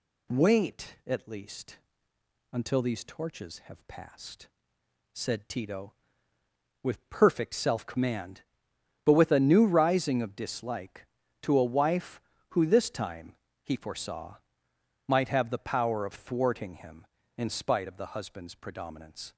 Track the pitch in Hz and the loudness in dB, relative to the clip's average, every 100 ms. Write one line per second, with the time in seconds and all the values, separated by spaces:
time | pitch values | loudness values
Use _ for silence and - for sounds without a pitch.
0 | _ _ _ 127 180 226 156 - - - | _ _ _ 2 4 4 2 -6 -18 -16
1 | - 127 - 107 101 - - - _ _ | -6 -6 -6 -14 -12 -16 -18 -20 _ _
2 | _ _ _ _ _ 120 113 135 123 113 | _ _ _ _ _ -6 0 0 0 -6
3 | - - 160 - 87 - - - - - | -10 -10 -10 -8 -14 -14 -18 -20 -16 -16
4 | 82 - - - - _ _ _ _ _ | -16 -16 -18 -18 -20 _ _ _ _ _
5 | _ - - 110 _ 127 104 98 101 _ | _ -8 -4 -4 _ -8 -6 -10 -10 _
6 | _ _ _ _ _ _ _ _ 131 117 | _ _ _ _ _ _ _ _ -4 -4
7 | _ - 208 - 113 - 147 113 - 127 | _ 6 6 6 -8 -4 -2 -2 -4 -2
8 | 127 110 90 98 _ _ _ _ _ _ | -2 -4 -10 -16 _ _ _ _ _ _
9 | - 147 160 143 135 185 220 170 160 185 | 4 6 6 6 8 6 6 4 4 2
10 | 160 127 110 101 110 - 117 117 95 - | 0 -2 -4 -6 -10 -8 -8 -8 -10 -20
11 | - _ _ _ - 139 123 131 151 180 | -20 _ _ _ 2 2 4 2 2 0
12 | - - _ _ _ 175 160 226 - - | -4 -20 _ _ _ 0 4 4 4 -6
13 | 98 85 82 _ _ _ - 135 107 95 | -6 -8 -16 _ _ _ -8 -6 -6 -10
14 | - 82 82 98 _ _ _ _ _ _ | -8 -10 -10 -18 _ _ _ _ _ _
15 | - 135 131 139 117 120 - 131 117 107 | 0 2 2 0 0 -6 -4 -2 0 -2
16 | 101 - - 123 127 117 98 85 82 80 | -6 -10 -10 -2 0 -2 -8 -12 -18 -20
17 | - _ _ - 113 - - 113 95 90 | -20 _ _ -8 -6 -4 -2 -2 -2 -10
18 | 95 110 98 101 87 - - 92 85 78 | -10 -10 -12 -14 -16 -14 -14 -12 -12 -14
19 | 80 - - | -18 -18 -18